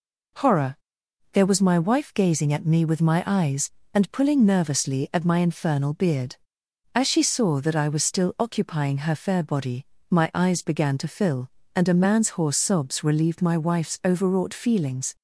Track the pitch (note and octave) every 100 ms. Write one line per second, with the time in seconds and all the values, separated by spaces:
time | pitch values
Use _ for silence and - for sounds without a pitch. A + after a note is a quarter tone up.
0 | _ _ _ - C#4 F3 C3+ - _ _
1 | _ _ _ G3+ F#3+ G3 F#3+ F3 E3 C4
2 | D4+ - F#3 D#3+ D3 D3 D#3+ E3 D#3+ D#3+
3 | D#3+ E3 - G3+ D3+ C#3 - - - G3+
4 | F#3+ - C#4 D4 G3+ F#3+ D3+ C#3 - C3+
5 | C#3+ F3+ E3+ E3+ F3 - F3 C#3+ C#3 D#3
6 | F#3 C#3 B2+ - _ _ _ _ _ A#3+
7 | C4+ E4 D4 - G#3 C#3+ D3+ D#3 D3 D3+
8 | - - F3+ - A#3 - G3 D#3 C#3 C#3
9 | D3+ D#3 - F#3 D3+ C#3+ C3 B2 - -
10 | _ F3 D#3+ F3 F3+ F3 - D3+ C#3+ C3+
11 | D#3 - G3 C3 B2+ - _ - F3 F3
12 | F#3+ A3 A3 - D#3 C#3+ - F#3 C3+ -
13 | D3+ D3+ D#3+ D#3+ F3 E3 D#3+ E3+ D#3 -
14 | F#3 F3+ F#3+ F#3+ F3+ - B3 A3 C#3+ C3
15 | - -